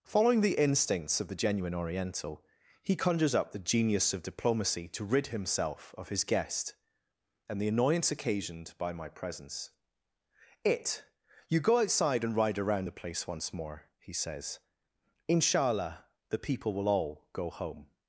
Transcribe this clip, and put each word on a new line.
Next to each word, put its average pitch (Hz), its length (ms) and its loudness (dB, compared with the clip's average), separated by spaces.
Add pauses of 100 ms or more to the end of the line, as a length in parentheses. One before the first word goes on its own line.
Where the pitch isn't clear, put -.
Following 226 380 4
the 202 160 4
instincts 110 640 2
of 92 60 -4
the 98 80 -4
genuine 95 400 0
Oriental, 87 680 -4 (380)
he 190 140 2
conjures 160 400 2
up 92 160 2
the 101 80 -8
genius 110 540 2
of 90 100 -6
diplomacy 95 640 -2
to - 160 -8
rid 135 220 0
himself 90 720 -4
of 92 120 -10
his 98 140 -2
guest - 520 -2 (720)
and 101 140 -4
the 107 60 2
annoyance 127 440 2
occasioned 95 680 -4
by 87 160 -4
my 82 160 -8
presence. - 640 -10 (920)
"It - 400 0 (460)
you 160 100 2
go 226 200 4
outside 156 440 2
and 113 120 0
ride 107 220 4
around 98 300 0
the 87 140 -8
place - 280 -6
once 82 240 -6
more," 78 480 -8
he 87 140 -14
says, - 460 -8 (680)
"Inshallah, 123 800 2 (240)
the 113 80 0
people - 360 -2
will 98 140 0
all 82 460 0
go 87 160 -4
home." 73 400 -8 (180)